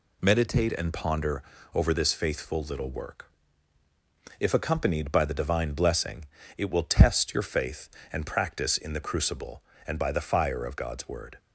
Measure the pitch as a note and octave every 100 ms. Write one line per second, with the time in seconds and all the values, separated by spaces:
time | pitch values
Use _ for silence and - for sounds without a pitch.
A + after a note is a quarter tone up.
0 | _ _ G3 D3+ A#2+ - A2+ - E2+ -
1 | E2 D#2 D2+ C#2 - - - F2+ E2 D#2+
2 | - - E2 D2+ - D#2+ D2 C#2 C2 C2
3 | - - - _ _ _ _ _ _ _
4 | _ _ - - G2 - - D#3+ G#2 D#2
5 | D2 E2+ D2 C#2 C#2+ E2 D#2+ D2+ F2 E2
6 | - - - - - - G2 F2 E2 -
7 | B2 - - A#2 - D2+ B1+ - - -
8 | - E2 D2+ - F#2 - C2 - D#2+ D2+
9 | - E2 - B1+ A#1 A#1 _ - - D2+
10 | C#2+ D2 - F2+ D2 B1 A#1+ B1 A#1 A#1+
11 | - A#1 G#1+ - _